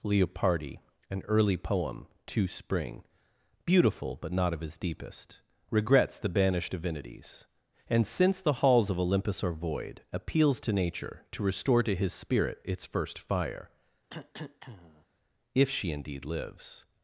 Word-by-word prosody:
Leopardi 90 -7 +1 0.3
an 95 0 -3
early 105 -3 +4
poem 90 - -3 0.2
"To 100 -4 0
Spring," - - -5 0.6
beautiful 180 0 +4
but - - -8
not 90 -1 +1
of 80 - -6
his 80 0 -7
deepest, 80 -1 -8 0.3
regrets 110 +5 +4
the - - -2
banished 90 -2 +1
divinities, 80 -8 -7 0.4
and 115 -3 +3
since 185 +1 +3
the 150 -8 0
halls 120 -6 +6
of 90 - -1
Olympus 95 +3 0
are 90 -2 0
void, 80 -1 -6
appeals 150 -6 +2
to 110 - -1
Nature 90 -3 -3
to - - -5
restore 120 +5 +3
to 105 -4 0
his 95 -1 -1
spirit - - -1
its - - -5
first - - -4
fire, - - -3 1.9
if 135 0 +5
she 95 - -1
indeed 70 -2 -8
lives. 80 +2 -7
95 Hz, 135 wpm, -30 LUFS, 85-115 Hz, 1.9 s, halls